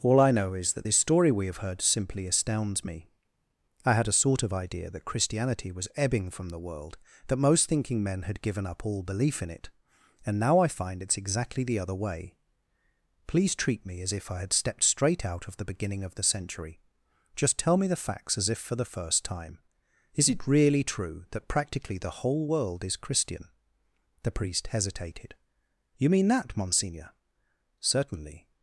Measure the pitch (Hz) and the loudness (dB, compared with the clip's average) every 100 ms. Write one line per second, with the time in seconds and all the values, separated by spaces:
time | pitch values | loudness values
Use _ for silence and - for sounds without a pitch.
0 | 123 135 135 117 95 95 90 - 110 - | 6 8 8 6 2 -2 -2 -2 4 4
1 | - 165 170 104 95 90 95 92 - 117 | 6 6 6 4 0 -4 -6 -2 0 0
2 | 95 101 92 - - 110 104 95 92 82 | -2 -6 -2 0 0 0 0 -2 -6 -10
3 | - _ _ _ _ _ _ _ - 113 | -16 _ _ _ _ _ _ _ 2 4
4 | 110 104 139 135 107 95 92 87 85 80 | 4 2 4 2 0 -2 -4 -6 -8 -8
5 | - 117 - 107 123 117 95 90 87 - | -6 -2 -2 0 -2 -2 -6 -8 -8 -2
6 | 139 120 92 - 90 85 87 78 78 - | 2 2 -2 -8 -10 -8 -8 -10 -10 -16
7 | - - - 131 139 165 - 156 123 117 | -20 -18 -2 4 6 6 4 2 2 -2
8 | 98 95 92 98 110 101 95 85 110 101 | 0 -2 -4 -4 -4 -2 -4 -4 -4 -4
9 | 92 98 147 - 85 82 - _ _ _ | -4 0 0 0 -8 -8 -14 _ _ _
10 | _ _ - 104 117 170 170 - 92 90 | _ _ -2 0 4 4 4 0 -6 -6
11 | 95 - 98 104 123 - 123 110 90 95 | -6 -4 -2 -2 -2 -4 -2 -2 -2 -4
12 | 104 82 90 _ _ _ _ _ _ _ | -4 -6 -10 _ _ _ _ _ _ _
13 | _ _ - 165 196 - - 113 95 90 | _ _ 0 2 2 0 -2 -2 -6 -8
14 | 92 104 - 90 95 - - - - - | -4 -6 -6 -8 -2 0 0 2 2 4
15 | 143 175 92 87 - - 95 92 101 98 | 2 2 -2 -6 -8 -8 -8 -4 -4 -4
16 | 95 - 98 101 87 - 80 82 _ _ | -6 0 0 0 -6 -8 -10 -12 _ _
17 | _ _ _ - 143 - 165 185 190 175 | _ _ _ 0 0 2 4 4 4 0
18 | - - - - 95 113 - 120 120 - | -2 -6 -4 -2 0 -2 -4 -4 -4 -6
19 | 85 - - 90 80 - _ _ _ _ | -2 -2 -2 -6 -8 -16 _ _ _ _
20 | _ - 147 254 - 143 147 143 135 - | _ 0 2 2 4 6 6 4 0 -4
21 | 87 82 87 107 _ 151 147 139 - 95 | -6 -8 -8 -10 _ -2 -2 -6 -6 -6
22 | 92 - 127 151 151 160 104 87 92 - | -6 -4 -2 0 0 0 -2 -4 -6 -8
23 | - 135 - 87 - _ _ _ _ _ | -2 -2 -2 -8 -12 _ _ _ _ _
24 | _ _ - - 98 87 - 113 98 - | _ _ -4 -4 -4 -4 -2 -2 -2 -4
25 | 85 - - - _ _ _ _ _ _ | -10 -10 -18 -20 _ _ _ _ _ _
26 | 139 190 190 254 - - 92 - 95 82 | 4 4 4 2 0 -6 0 0 -2 -10
27 | 78 _ _ _ _ _ _ _ - 139 | -16 _ _ _ _ _ _ _ 0 0
28 | 139 - 147 147 _ _ | -2 -6 -10 -16 _ _